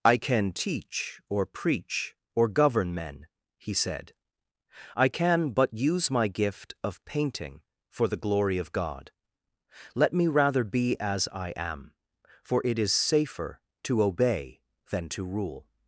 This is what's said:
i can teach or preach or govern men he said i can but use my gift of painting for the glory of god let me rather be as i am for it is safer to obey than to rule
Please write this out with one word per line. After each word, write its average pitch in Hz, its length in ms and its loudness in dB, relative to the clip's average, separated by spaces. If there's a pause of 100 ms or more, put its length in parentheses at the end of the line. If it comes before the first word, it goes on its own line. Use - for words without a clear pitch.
i 117 140 6
can 107 340 0
teach - 760 -8
or 101 160 0
preach - 680 -4 (200)
or 117 120 4
govern 113 460 2
men 76 340 -8 (300)
he - 160 -6
said - 400 -4 (840)
i 131 140 4
can 170 400 2
but 127 240 2
use 156 360 0
my 120 180 2
gift 101 540 -4
of - 220 -6
painting 87 580 -6 (280)
for 113 180 0
the 90 80 -2
glory 101 420 0
of 85 140 -6
god 78 380 -6 (840)
let 143 180 2
me 175 140 2
rather 143 360 4
be 120 360 0
as 101 340 -2
i 92 240 -6
am 76 380 -8 (480)
for 123 220 2
it 120 140 0
is 104 140 2
safer - 680 0 (220)
to 113 200 2
obey 95 580 0 (300)
than 85 180 -4
to 95 160 -6
rule 90 440 -6 (180)